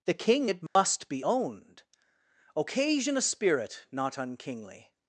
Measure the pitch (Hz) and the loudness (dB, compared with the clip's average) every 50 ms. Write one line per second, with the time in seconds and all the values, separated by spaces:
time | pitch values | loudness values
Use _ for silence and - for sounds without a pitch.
0 | _ - 175 - - 220 240 285 277 220 190 180 165 - _ 196 190 - - - | _ -2 -2 0 4 4 4 4 4 0 -2 -4 -6 2 _ 4 4 4 0 -2
1 | - _ 143 131 131 160 233 262 226 139 107 92 - - - - _ _ _ _ | -4 _ -6 -2 0 0 2 2 0 -2 -4 -8 -16 -20 -20 -20 _ _ _ _
2 | _ _ _ _ _ _ _ _ _ _ _ 156 151 - - 247 277 302 311 285 | _ _ _ _ _ _ _ _ _ _ _ -4 -4 0 0 0 2 2 2 2
3 | 233 285 277 262 - - - _ 220 180 156 131 110 98 - - - _ - 135 | 2 0 0 0 0 -2 -2 _ 2 2 2 2 0 -6 -10 -18 -18 _ -4 -2
4 | 135 135 - 143 127 127 123 123 - 147 123 113 107 95 - - - _ _ _ | -2 -2 -2 -4 -6 -6 -8 -10 -10 -10 -10 -10 -12 -14 -18 -20 -20 _ _ _
5 | _ | _